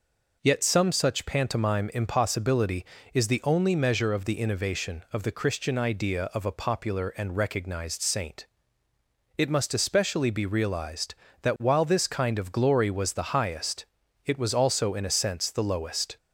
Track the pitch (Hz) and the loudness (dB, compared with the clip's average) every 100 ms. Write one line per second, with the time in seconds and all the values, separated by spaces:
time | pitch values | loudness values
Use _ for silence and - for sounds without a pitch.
0 | _ _ _ _ 135 139 - 175 185 - | _ _ _ _ 2 4 4 4 4 2
1 | 139 - - 139 127 120 107 104 101 123 | 0 0 -2 -2 0 0 2 2 0 -2
2 | 113 127 113 120 110 131 101 92 - - | 0 2 2 0 2 2 2 -2 -8 -20
3 | - 131 110 123 143 165 190 175 131 110 | -4 -2 2 0 2 2 2 2 2 2
4 | 113 104 98 110 113 95 98 92 - 85 | 2 0 -2 -2 0 0 -2 -2 -6 -8
5 | - 107 104 - 143 - - 127 117 101 | -6 -4 -4 -2 -2 -2 -2 0 -2 0
6 | 101 90 92 110 98 - - 113 110 95 | 0 0 -2 -2 -4 -4 -4 -2 -2 -2
7 | 92 - 101 92 107 101 90 87 82 - | -4 -4 -4 -2 -2 -4 -6 -6 -6 -4
8 | - 107 80 - - _ _ _ _ _ | -2 -2 -6 -12 -20 _ _ _ _ _
9 | _ _ _ - 143 151 - 135 - 196 | _ _ _ -2 2 2 0 -2 2 2
10 | 190 170 127 104 101 110 107 87 78 80 | 2 0 0 0 0 0 0 -2 -6 -8
11 | - - - _ 127 110 117 147 160 180 | -10 -10 -20 _ -2 0 2 4 4 2
12 | - - 123 107 92 - 127 135 107 95 | 0 0 0 0 -2 2 4 4 2 0
13 | 95 - 85 139 104 80 - - - _ | -2 -2 -2 -2 -2 -4 -6 -8 -12 _
14 | _ _ - 139 117 120 131 - 107 101 | _ _ -4 -2 0 2 2 2 0 -2
15 | 98 - 107 87 - - 104 90 80 - | -2 0 0 -2 -4 -2 0 0 -2 -6
16 | - - _ | -6 -8 _